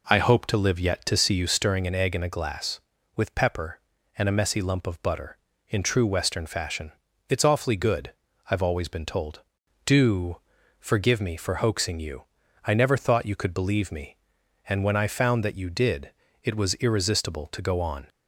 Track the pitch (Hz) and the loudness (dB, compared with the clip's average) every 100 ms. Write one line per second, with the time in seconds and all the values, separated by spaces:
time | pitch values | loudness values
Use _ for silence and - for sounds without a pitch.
0 | - 104 92 120 - 110 98 87 90 - | 4 2 6 4 4 0 2 2 -2 -2
1 | - 101 - 92 87 - 107 95 90 92 | -2 0 2 0 0 0 0 0 -2 0
2 | 95 87 87 87 76 71 - - _ _ | -2 -2 -4 -4 -6 -6 -8 -10 _ _
3 | _ - 110 - 127 - 80 - _ _ | _ -4 -4 0 0 0 -10 -10 _ _
4 | _ - 101 101 101 110 92 92 92 85 | _ -2 2 2 0 -2 -2 -2 -4 -4
5 | 92 78 69 - _ _ _ 104 87 131 | -4 -4 -8 -18 _ _ _ -4 0 2
6 | 113 95 - 92 82 - 80 - 80 _ | 2 2 -2 -4 -6 -6 -6 -8 -10 _
7 | _ _ _ 135 151 151 - 104 113 82 | _ _ _ 2 4 4 0 0 0 0
8 | - _ _ _ - 95 90 87 82 82 | -6 _ _ _ -4 0 0 0 -4 -8
9 | 78 98 76 - _ _ _ _ - 139 | -4 -4 -6 -12 _ _ _ _ 2 6
10 | 123 95 87 87 _ _ _ _ - 110 | 6 2 -2 -8 _ _ _ _ -2 2
11 | 107 117 95 82 - 90 113 - - 82 | 2 2 -2 -4 -4 0 0 0 -4 -4
12 | 78 67 - _ _ _ - 107 131 135 | -8 -10 -14 _ _ _ 0 2 4 2
13 | - 117 110 98 101 87 92 104 95 78 | 2 2 0 -4 -2 -2 0 0 -2 -6
14 | 71 _ _ _ _ _ - 98 101 104 | -10 _ _ _ _ _ -4 0 2 2
15 | 104 - 123 120 104 92 90 85 123 73 | 0 2 2 2 0 -4 -6 0 0 0
16 | 69 _ _ _ - 107 95 - 120 107 | -8 _ _ _ -4 0 -2 0 0 2
17 | 92 104 - 78 76 - 95 90 85 69 | 0 -2 -2 -8 -10 -6 -2 0 -2 -6
18 | 67 _ | -12 _